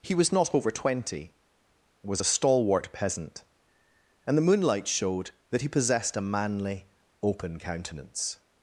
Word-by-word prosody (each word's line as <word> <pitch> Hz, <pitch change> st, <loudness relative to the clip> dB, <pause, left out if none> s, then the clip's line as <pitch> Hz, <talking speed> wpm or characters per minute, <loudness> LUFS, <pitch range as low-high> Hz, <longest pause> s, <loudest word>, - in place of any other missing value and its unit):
He 190 Hz, -, -2 dB
was 175 Hz, -1 st, +5 dB
not 180 Hz, -3 st, +3 dB
over 125 Hz, -6 st, +2 dB
twenty, 110 Hz, -, -3 dB, 0.7 s
was 100 Hz, -1 st, -3 dB
a 100 Hz, -, 0 dB
stalwart 120 Hz, -6 st, +4 dB
peasant, -, -, -5 dB, 0.8 s
and 140 Hz, +3 st, +3 dB
the 155 Hz, -, +5 dB
moonlight 175 Hz, -, +3 dB
showed 95 Hz, 0 st, -1 dB, 0.2 s
that 125 Hz, -, 0 dB
he 145 Hz, -, -3 dB
possessed 125 Hz, -6 st, +2 dB
a -, -, -1 dB
manly, 100 Hz, -1 st, -3 dB, 0.4 s
open 90 Hz, -5 st, -2 dB
countenance. 85 Hz, -5 st, -6 dB
105 Hz, 140 wpm, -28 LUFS, 95-135 Hz, 0.8 s, was